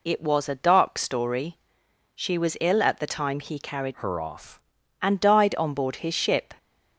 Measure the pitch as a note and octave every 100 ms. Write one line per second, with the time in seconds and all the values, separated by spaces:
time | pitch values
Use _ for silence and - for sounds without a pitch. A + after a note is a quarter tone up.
0 | E3 E3+ D#3 D3 C#3+ C3+ F3 F#3 - -
1 | - B2+ A#2+ B2 D#3 - _ _ _ _
2 | _ - - F3 E3+ - E3+ G#3+ D3+ -
3 | D3+ - C#3+ C#3+ - D3 - C#3 C3+ -
4 | G#2 F2 D#2+ D2 - - _ _ _ _
5 | F#3+ G3 G3+ G#3+ G3+ - D#3+ C#3 C3 -
6 | E3 - - D3 _ - _ _ _